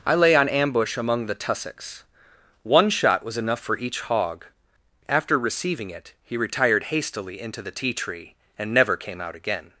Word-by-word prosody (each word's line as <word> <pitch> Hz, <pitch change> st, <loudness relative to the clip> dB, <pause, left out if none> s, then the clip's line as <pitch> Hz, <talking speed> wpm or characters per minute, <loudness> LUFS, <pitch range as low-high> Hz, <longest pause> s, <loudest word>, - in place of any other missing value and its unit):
I -, -, +4 dB
lay 165 Hz, -1 st, +7 dB
on 140 Hz, -2 st, +6 dB
ambush 140 Hz, -3 st, +1 dB
among 120 Hz, -1 st, -1 dB
the 105 Hz, -, -3 dB
tussocks. -, -, -7 dB, 0.6 s
One 150 Hz, -, +6 dB
shot 210 Hz, -, +3 dB
was 115 Hz, +1 st, -7 dB
enough 115 Hz, +1 st, -2 dB
for -, -, -2 dB
each 125 Hz, 0 st, -5 dB
hog; -, -, -2 dB, 0.6 s
after -, -, +2 dB
receiving 160 Hz, -, -3 dB
it 85 Hz, -, -16 dB
he 120 Hz, -, -7 dB
retired 115 Hz, -1 st, +2 dB
hastily 145 Hz, -12 st, -4 dB
into 115 Hz, -2 st, -9 dB
the -, -, -9 dB
tea 130 Hz, -2 st, -2 dB
tree 85 Hz, -7 st, -7 dB, 0.2 s
and 105 Hz, +1 st, -5 dB
never 130 Hz, 0 st, +5 dB
came 90 Hz, -4 st, -10 dB
out 85 Hz, -1 st, -8 dB
again. -, -, -5 dB
120 Hz, 180 wpm, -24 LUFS, 110-140 Hz, 0.6 s, lay